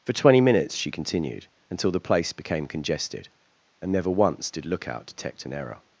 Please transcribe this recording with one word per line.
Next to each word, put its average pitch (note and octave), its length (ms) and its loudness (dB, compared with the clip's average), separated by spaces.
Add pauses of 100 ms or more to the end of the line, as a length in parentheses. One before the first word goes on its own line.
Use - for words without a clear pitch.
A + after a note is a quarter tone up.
For B2 100 -2
twenty C3 280 8
minutes A#2 340 4
she - 140 -6
continued, D2 560 -4 (240)
until F#2 220 -2
the F2+ 80 -2
place F2 340 0
became D#2 320 -6
congested, - 640 -6 (540)
and F#2 80 -4
never F#2 180 0
once F#2 400 2
did D2+ 160 -10
lookout D2 400 -8
detect - 400 -14
an B1+ 80 -8
error. C2+ 280 -10 (200)